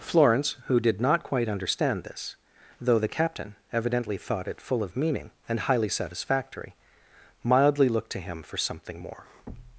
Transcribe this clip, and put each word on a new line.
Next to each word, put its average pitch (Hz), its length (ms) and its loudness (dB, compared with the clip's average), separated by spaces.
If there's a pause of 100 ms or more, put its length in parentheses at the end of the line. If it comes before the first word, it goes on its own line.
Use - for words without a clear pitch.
Florence, 143 560 4 (100)
who 123 120 4
did 110 220 2
not 151 240 2
quite 120 240 -2
understand 101 560 -2
this, - 320 -14 (440)
though 120 200 4
the 107 80 0
Captain - 480 -4 (160)
evidently 113 440 0
thought 95 320 -4
it - 140 -8
full 117 220 -2
of 90 120 -6
meaning, 123 360 -2 (180)
and 113 80 0
highly 113 320 0
satisfactory, - 880 -6 (680)
mildly 139 460 6
looked 113 240 -2
to 101 80 -6
him 85 240 -8
for - 140 -10
something 85 420 -8
more. - 260 -12 (560)